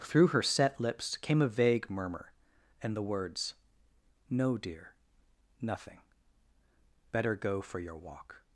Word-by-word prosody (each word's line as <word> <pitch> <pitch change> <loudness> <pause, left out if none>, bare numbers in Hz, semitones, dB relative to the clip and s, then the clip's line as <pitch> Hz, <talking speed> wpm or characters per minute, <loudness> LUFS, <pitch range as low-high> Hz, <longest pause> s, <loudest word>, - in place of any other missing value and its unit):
Through 165 +4 +7
her - - +3
set 135 -1 +4
lips 115 0 -2
came 150 -1 +2
a 145 - +5
vague 120 0 +3
murmur, 95 -3 -7 0.5
and 110 -2 -4
the - - -2
words: 100 -4 -3 0.8
"No, 130 -1 +1
dear, 90 -6 -11 0.7
nothing. - - -7 1.1
Better 115 -1 +1
go 100 0 -2
for 95 - -9
your 85 -2 -10
walk." 80 - -17
110 Hz, 135 wpm, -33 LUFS, 95-125 Hz, 1.1 s, Through